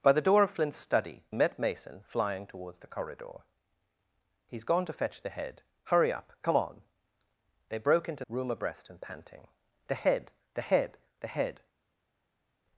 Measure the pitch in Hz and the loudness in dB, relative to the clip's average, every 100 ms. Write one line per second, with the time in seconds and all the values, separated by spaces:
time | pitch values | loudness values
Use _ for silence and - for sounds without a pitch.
0 | 139 143 160 208 196 - 151 - - 117 | 6 6 6 6 4 2 -2 -2 0 0
1 | 95 62 _ 110 160 - 117 87 - 76 | 0 -14 _ 0 0 2 -2 -2 -12 -16
2 | - 120 104 98 101 95 90 - - - | -6 -2 -2 -4 -8 -12 -12 -14 -12 -8
3 | 78 71 50 50 _ _ _ _ _ _ | -8 -10 -14 -16 _ _ _ _ _ _
4 | _ _ _ _ _ 113 - 175 175 151 | _ _ _ _ _ -10 0 0 0 -4
5 | - - 98 - 73 - _ _ - 175 | -4 -4 -10 -8 -10 -10 _ _ 2 2
6 | 147 71 - _ - 147 82 - _ _ | 4 0 -8 _ 2 2 0 -10 _ _
7 | _ _ _ _ _ _ _ 110 123 170 | _ _ _ _ _ _ _ -2 2 2
8 | 165 147 127 120 127 110 92 80 - 92 | 2 -8 -6 -4 -2 -2 -4 -6 -18 -16
9 | - 80 - - - _ _ _ - 135 | -14 -14 -14 -20 -20 _ _ _ -6 0
10 | 196 117 - _ _ - - 175 110 - | 2 2 -2 _ _ -10 2 2 2 -8
11 | _ _ 113 - 107 71 _ _ _ _ | _ _ -8 -4 -4 -4 _ _ _ _
12 | _ _ _ _ _ _ _ | _ _ _ _ _ _ _